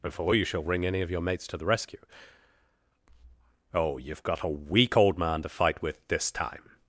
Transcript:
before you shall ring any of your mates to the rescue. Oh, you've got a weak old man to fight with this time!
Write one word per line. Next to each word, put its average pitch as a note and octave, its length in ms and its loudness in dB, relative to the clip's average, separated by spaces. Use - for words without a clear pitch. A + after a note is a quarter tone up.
before F2 340 0
you G2+ 100 2
shall E2+ 180 -4
ring F2+ 220 0
any F#2+ 160 0
of F2 100 -4
your F2+ 100 -2
mates F2+ 260 -2
to - 100 -8
the D#2 80 -8
rescue. - 340 -2
Oh, D#2+ 240 0
you've C2 260 -12
got E2 200 -2
a F2+ 60 -2
weak D#2 480 2
old G2 200 6
man E2 260 0
to E2 60 -6
fight - 340 0
with D#2 260 -6
this - 240 -2
time! - 380 -8